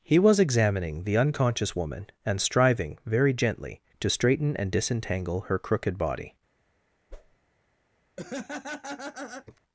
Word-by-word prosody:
He 160 Hz, 0 st, +4 dB
was 210 Hz, +3 st, +7 dB
examining 100 Hz, -, +2 dB
the 105 Hz, +2 st, 0 dB
unconscious 125 Hz, -5 st, +1 dB
woman 90 Hz, +4 st, -6 dB, 0.2 s
and 100 Hz, -2 st, -1 dB
striving 120 Hz, -12 st, +3 dB
very 130 Hz, +5 st, +3 dB
gently 120 Hz, -5 st, -3 dB, 0.2 s
to -, -, -1 dB
straighten 145 Hz, +4 st, +2 dB
and 95 Hz, -2 st, -4 dB
disentangle 95 Hz, -7 st, -2 dB
her 95 Hz, -2 st, -2 dB
crooked -, -, -3 dB
body. -, -, -5 dB
115 Hz, 105 wpm, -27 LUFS, 95-130 Hz, 0.2 s, was